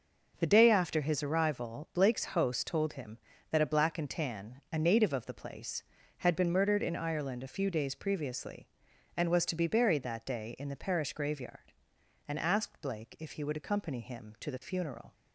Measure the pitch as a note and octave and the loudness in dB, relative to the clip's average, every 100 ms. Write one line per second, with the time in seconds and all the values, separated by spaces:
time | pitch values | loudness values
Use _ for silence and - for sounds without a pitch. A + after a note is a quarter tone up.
0 | _ _ _ - D#3 G#3 A#3 G#3 F3 D#3+ | _ _ _ -4 6 8 8 6 2 0
1 | C#3+ D3+ C#3+ E3 D#3+ C#3 A#2+ A#2 D#3 F3 | 0 0 0 0 0 -2 -6 -6 -6 4
2 | G3 A#3 - F3 C3 B2+ - D#3+ D3+ C#3+ | 4 4 -2 2 2 0 -2 0 -2 -4
3 | G#2 A2+ _ - _ D#3 D3+ D3+ D#3+ - | -10 -12 _ -20 _ 2 2 2 2 -2
4 | D3 - C#3+ G#2 G#2 C3 _ D#3 D#3+ A3 | -6 -4 -4 -4 -10 -16 _ 0 4 4
5 | G3 C3+ - A#2+ A#2 A2+ A#2+ - _ _ | 4 0 -4 -10 -10 -10 -10 -10 _ _
6 | - _ F3+ E3 F3 F3 G3 G#3 D#3+ E3 | -20 _ 0 2 2 2 2 2 0 -2
7 | E3 D#3 C#3 B2 C3 - G3 D#3+ C#3 - | -2 -2 -2 -6 -6 -2 0 0 -2 -4
8 | G3 G3 C#3 B2 G#2+ G2 - _ _ _ | -2 -2 -2 -4 -8 -12 -18 _ _ _
9 | _ - F3 F3 - D#3 E3+ A3+ A#3+ D3+ | _ -2 2 2 0 0 2 4 4 2
10 | B2+ A2+ - A#2+ A2 A#2+ C#3+ C#3 - F3 | 0 -6 -4 -4 -4 -6 -6 -4 -2 -2
11 | C#3+ - D3 D3 C3 - _ _ _ _ | -2 -4 -4 -2 -6 -12 _ _ _ _
12 | _ _ - - E3 G3+ - _ C#3+ A2 | _ _ -6 -4 0 0 -2 _ -6 -6
13 | A2+ - D#3+ - C#3+ D3+ - G#3 - B2+ | -10 -12 -10 -6 -4 -4 -2 -2 -2 -6
14 | - A#2+ A2 G#2 - B2+ - F3+ E3 - | -6 -10 -10 -8 -8 -6 -4 -4 -4 -8
15 | - _ _ | -14 _ _